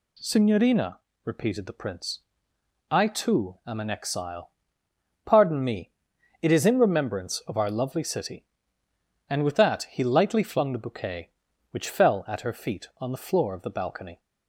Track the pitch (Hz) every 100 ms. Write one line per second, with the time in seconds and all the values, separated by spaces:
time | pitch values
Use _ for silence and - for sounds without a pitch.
0 | _ _ - 220 208 214 247 226 92 -
1 | _ _ - 113 113 95 92 - 110 85
2 | - - _ _ _ _ _ _ _ 165
3 | 214 220 - 190 92 90 - 110 107 101
4 | - 101 90 87 - _ _ _ _ _
5 | _ _ - 220 185 147 127 104 - _
6 | _ _ _ _ 160 160 180 254 226 160
7 | 135 101 92 - - 110 104 107 131 170
8 | - - - - _ _ _ _ _ _
9 | _ _ _ 143 147 143 202 104 - -
10 | 123 139 202 220 - - 143 123 156 -
11 | 101 87 82 _ _ _ _ - - -
12 | 175 101 101 107 123 - - 95 - _
13 | 127 123 - 185 117 92 110 104 92 -
14 | 92 85 _ _